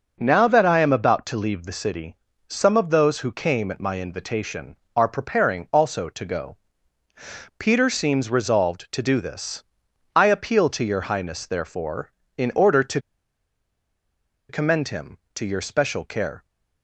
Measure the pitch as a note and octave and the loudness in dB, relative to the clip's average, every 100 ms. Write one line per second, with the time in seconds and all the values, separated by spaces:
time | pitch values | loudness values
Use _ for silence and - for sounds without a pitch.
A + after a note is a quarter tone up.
0 | _ _ B2 E3+ A#3 A#3 F#3 E3 D#3 C3 | _ _ 2 4 6 6 6 4 4 4
1 | B2 A2 - A#2 G#2+ G2 F2 - G#2+ E2+ | 4 2 0 -4 -4 -4 -8 -6 -6 -6
2 | D#2+ - _ _ _ - G3+ A3 F3 D#3+ | -12 -16 _ _ _ 2 4 4 2 4
3 | D3+ D3 B2+ - E3+ B2 G2 F2+ G2 F#2+ | 4 2 -8 -4 -2 -2 -2 -4 -4 -4
4 | F2+ F2+ - A2 G#2 - C2+ D#2+ _ - | -6 -8 -6 -6 -6 -10 -12 -20 _ 0
5 | A#2 - C3 A#3+ D#3 F#2 E2+ D3 D#3 - | 2 0 -4 0 0 0 0 2 2 -2
6 | E2 - F2 F2 C2+ F#2+ _ _ _ _ | -8 -8 -6 -6 -8 -16 _ _ _ _
7 | _ _ - - - _ A3 A#3 B3+ - | _ _ -20 -18 -20 _ 0 2 2 0
8 | D3+ C3+ A2+ B2 A2+ G#2+ F2+ F2+ - - | 0 0 2 0 2 2 2 -2 -10 -4
9 | A#2 C3 E2 - - - _ _ _ _ | 0 0 -2 -10 -12 -12 _ _ _ _
10 | _ D#3+ G3+ G3+ - A3+ D#3 - A2 G2 | _ 4 4 2 2 2 2 0 -2 -2
11 | F#2 G2+ F2 D#2+ - F2+ D#2+ F2+ D#2 F2+ | -2 -4 -4 -10 -6 -6 -4 -6 -6 -8
12 | - _ _ - B2 - G3+ C#3+ C3 C#3+ | -10 _ _ -4 -2 4 4 4 0 -6
13 | _ _ _ _ _ _ _ _ _ _ | _ _ _ _ _ _ _ _ _ _
14 | _ _ _ _ _ - D3+ D#3+ C3 F2+ | _ _ _ _ _ -2 0 0 -2 -8
15 | C#2 - _ - G#2 F#2+ - - C#3 F#2+ | -10 -20 _ -8 -4 -4 -2 -2 0 -4
16 | - A2+ F2 A#1+ _ _ _ _ | -6 -6 -6 -6 _ _ _ _